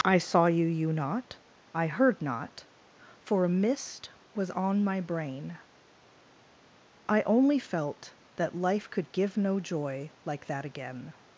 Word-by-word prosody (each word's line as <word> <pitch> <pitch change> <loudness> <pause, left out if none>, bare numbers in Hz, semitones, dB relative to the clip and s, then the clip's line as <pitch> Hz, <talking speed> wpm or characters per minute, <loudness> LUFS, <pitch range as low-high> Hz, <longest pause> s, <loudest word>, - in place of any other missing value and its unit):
I 190 - +7
saw 175 0 +5
you 170 0 +4
you 160 -1 0
not, 160 - -3 0.4
I 165 0 +1
heard 255 +11 +4
not, - - -5 0.6
for 200 -5 +2
a 180 - +3
mist 215 +10 0 0.2
was 195 -4 -2
on 190 +3 +1
my 195 -2 +1
brain 165 -2 -6 1.5
I 215 0 +5
only 270 +6 +5
felt 160 - -5 0.2
that 170 -1 -1
life 185 +4 0
could 185 -7 -4
give 190 +1 0
no 195 -2 +1
joy 145 -5 -5
like 145 -3 -6
that 140 -3 -5
again. 135 0 -10
175 Hz, 140 wpm, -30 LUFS, 155-195 Hz, 1.5 s, I